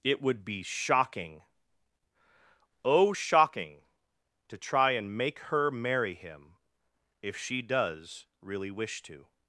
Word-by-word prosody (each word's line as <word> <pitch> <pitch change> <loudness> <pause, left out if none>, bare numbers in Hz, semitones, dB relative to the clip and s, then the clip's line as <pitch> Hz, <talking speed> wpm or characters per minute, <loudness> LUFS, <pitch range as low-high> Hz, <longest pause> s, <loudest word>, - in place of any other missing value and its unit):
It 140 +1 +1
would 130 -8 -1
be 100 -3 -6
shocking, 95 -11 0 1.4
oh! 200 +2 +6
shocking, 155 - +3 0.7
to - - -14
try 135 0 +3
and 105 -4 -4
make 135 +5 -2
her 145 -1 0
marry 125 -5 -1
him 80 -2 -18 0.7
if 100 - -7
she 125 0 -4
does 85 -10 -3 0.2
really 100 0 -8
wish 110 +2 -6
to. 70 - -19
110 Hz, 120 wpm, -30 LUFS, 90-130 Hz, 1.4 s, oh